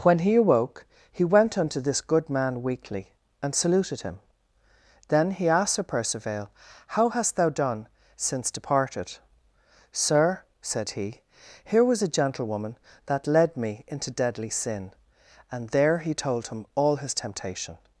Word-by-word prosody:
When 175 -1 +7
he 200 +6 +3
awoke 170 - +4 0.3
he 180 - 0
went 210 +3 +5
unto 155 -4 -1
this 140 0 0
good 160 +1 +1
man 130 -3 -2
weakly, 105 -7 -6 0.3
and 140 0 -3
saluted 175 -3 +2
him. 95 -2 -9 0.9
Then 155 +4 +4
he 190 -3 -2
asked 170 +5 +4
Sir 205 - -2
Percivale, 110 - -3 0.5
"How 225 +2 +5
hast 235 -2 0
thou 170 -3 +3
done 125 -7 -2 0.3
since 130 -7 -1
departed?" 135 -3 -2 0.7
"Sir," 160 +5 +3 0.2
said 110 -5 -3
he, 105 +3 -7 0.4
"here 225 +3 +5
was 245 -3 +2
a 185 -8 0
gentlewoman 120 -6 -2 0.3
that 140 0 -2
led 160 +2 +4
me 110 -4 -6
into 140 -4 -7
deadly 120 -3 -2
sin," 105 -5 -4 0.6
and 120 -3 -8
there 150 +7 +4
he 160 -1 -4
told 120 -5 -2
him 110 -3 -10
all 145 +1 +3
his 140 -3 -4
temptation. 90 -4 -6
140 Hz, 150 wpm, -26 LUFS, 115-170 Hz, 0.9 s, When